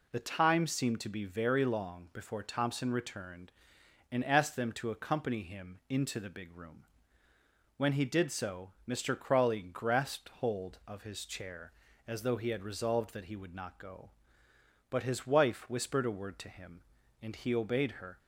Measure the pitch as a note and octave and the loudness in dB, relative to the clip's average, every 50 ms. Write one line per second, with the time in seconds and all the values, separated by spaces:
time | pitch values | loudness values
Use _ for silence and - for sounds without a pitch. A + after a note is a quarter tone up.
0 | _ _ - A#2 - - - - E3 D#3+ E3 E3 E3+ D3+ - - C3 A#2+ A2+ G#2+ | _ _ -6 -6 -6 -4 2 6 6 8 8 6 4 2 0 2 2 2 2 0
1 | - A2 G2+ A2 G2+ F#2+ F2+ A2 A2+ A#2+ C3 C#3 C3+ B2+ A2+ G#2+ G2 F2+ F2 F2 | -4 -6 -4 -4 -6 -4 -2 2 2 4 4 4 4 4 2 0 -2 -4 -8 -12
2 | F2 E2+ _ - - - A#2 G#2 G2+ - - B2 A#2+ A#2 A2+ - B2+ B2+ A#2+ B2 | -16 -12 _ -12 -8 -6 -6 -6 -6 -4 0 0 0 0 0 0 -2 0 0 0
3 | A#2+ - - G#2 F#2 F2+ F2 F2 F#2 - _ _ - - - - - - _ _ | -2 -4 -10 -10 -10 -10 -12 -14 -16 -18 _ _ -20 -20 -20 -20 -20 -20 _ _
4 | _ _ B2 B2 B2+ C3 C#3 D3+ D3 - - - B2 A#2 A2 - - A#2 G#2+ - | _ _ -2 -2 2 6 6 6 6 4 -2 -2 -2 -2 -4 -4 -4 -4 -4 -4
5 | - - D#3 D#3 - - B2 A2 F#2+ E2 G2+ G2 F#2 F2+ F2+ F#2 _ _ C3+ C3+ | -2 0 0 0 0 -2 -2 -2 -4 -8 -10 -12 -12 -14 -16 -18 _ _ 0 0
6 | C#3 - - A#2+ G2 G2+ E2 G2 F#2 E2+ E2+ F2 E2+ D#2+ D#2 D#2 - _ _ _ | 2 0 -2 -6 -6 -6 -10 -12 -12 -12 -14 -14 -14 -14 -16 -20 -20 _ _ _
7 | _ _ _ _ _ _ _ _ _ _ _ _ _ _ _ - C#3 C#3+ C#3 C#3+ | _ _ _ _ _ _ _ _ _ _ _ _ _ _ _ 2 2 4 4 4
8 | C#3 B2 D3 D#3+ F3 C#3+ - - A#2 G#2 F#2 F2+ F#2+ F#2+ - - - - B2 - | 0 4 4 2 2 2 0 -4 -2 -4 -4 -6 -10 -12 -16 -14 -6 -4 -4 -2
9 | - - B2+ - - - C#3 B2+ B2+ A#2+ A2+ G#2+ F2+ F2+ F2 - A2+ A#2 A#2+ C3 | 0 -2 -2 -2 2 4 6 6 6 6 4 0 -4 -10 -10 -2 2 4 4 4
10 | C#3+ - - - _ - - - - A#2 G#2+ F#2+ F#2 F#2 F2+ - - - G#2 G2 | 2 0 -8 -10 _ -18 -8 -2 -2 0 0 -2 -4 -8 -12 -14 -14 -12 -12 -12
11 | - G#2+ G2+ - - - - - G#2 F#2 F2+ E2 E2 - _ _ _ _ - _ | -10 -10 -10 -10 -8 -8 -8 -8 -8 -8 -10 -12 -14 -16 _ _ _ _ -20 _
12 | _ - A2+ A2 G#2+ B2+ B2 A2 A2+ A#2 A2+ G2+ F#2 G#2+ G2+ - A#2 A2+ A#2 A#2 | _ -6 -6 -2 0 0 0 2 0 -2 -2 -2 -4 -8 -6 -2 0 2 2 2
13 | A2 - - G#2+ F2 E2 G#2+ G2+ F#2+ F2+ E2 F#2+ F#2 F2+ - _ - F#2+ F#2 - | 2 0 -8 -12 -10 -8 -10 -10 -10 -10 -10 -10 -10 -10 -12 _ -16 -14 -14 -14
14 | - - _ _ _ _ _ _ _ _ _ _ _ _ _ _ _ _ - B2+ | -16 -20 _ _ _ _ _ _ _ _ _ _ _ _ _ _ _ _ 0 0
15 | A2 B2+ B2+ - - B2 C3+ D3+ D3 B2 G#2 - - - A#2+ A#2+ - - - C#3 | 0 0 -2 -2 0 6 6 8 8 6 2 -2 -8 -4 -4 -4 -2 0 0 0
16 | B2 A#2+ G#2 F#2 G2 G2 F#2 - - G#2 - - F#2 F2 E2+ F2 _ _ _ _ | 2 0 -2 -2 -6 -8 -8 -10 -14 -14 -14 -16 -16 -16 -18 -20 _ _ _ _
17 | _ _ _ _ A2+ A2+ G#2+ - - B2+ A#2+ A#2 A2+ G2+ A#2+ C3 C#3+ B2 G#2+ - | _ _ _ _ -10 -10 -10 -4 0 2 2 2 2 2 2 2 2 0 -2 -8
18 | - F#2 F#2 _ _ | -12 -14 -14 _ _